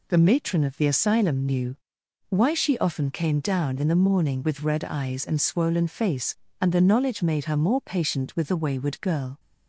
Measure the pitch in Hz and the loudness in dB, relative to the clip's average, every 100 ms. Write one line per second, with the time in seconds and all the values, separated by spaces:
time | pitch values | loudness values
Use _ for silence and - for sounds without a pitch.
0 | _ 170 170 277 - 160 143 - 147 143 | _ 4 4 4 0 0 0 0 0 2
1 | 208 226 196 135 135 131 123 131 _ _ | 0 2 2 0 0 -2 -2 -8 _ _
2 | _ _ _ 185 254 320 - 254 180 - | _ _ _ 0 2 0 -2 0 0 0
3 | 139 - 160 147 202 185 143 131 151 170 | -4 -2 0 0 0 -2 0 0 2 2
4 | 196 190 151 131 151 147 147 151 - 156 | 4 2 0 0 -4 -2 -2 -2 -2 -4
5 | 131 131 - 151 - - 165 170 170 - | -4 -6 -4 -2 -2 -2 0 0 -2 -2
6 | 214 131 - - - _ 180 175 180 220 | -2 -2 -6 -10 -20 _ 0 4 4 4
7 | 269 233 170 151 147 151 160 262 - 190 | 0 -2 -2 -2 -2 0 0 -2 -2 -4
8 | 156 135 131 - 151 175 151 135 143 - | -2 -4 -4 -4 -2 -2 -2 -2 -4 -4
9 | 190 156 131 139 _ _ | -4 -2 -4 -10 _ _